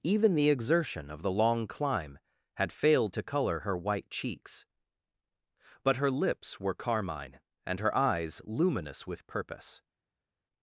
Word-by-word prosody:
Even 210 +4 +5
the 150 -2 +5
exertion 130 - +2
of 75 0 -10
the 95 +1 0
long 115 +3 +3
climb 95 - -2 0.4
had - - 0
failed 150 -10 +4
to - - -3
color 145 -1 0
her 100 -3 -1
white 100 +3 -2
cheeks, - - -4 1.2
but 135 -1 +4
her 140 +1 +3
lips 135 - -1
were - - -2
carmine 80 - -3 0.2
and 90 +2 -3
her 110 - +2
eyes 85 -12 +1
luminous 110 - 0
with - - -9
purpose. - - -6
110 Hz, 140 wpm, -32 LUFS, 90-145 Hz, 1.2 s, Even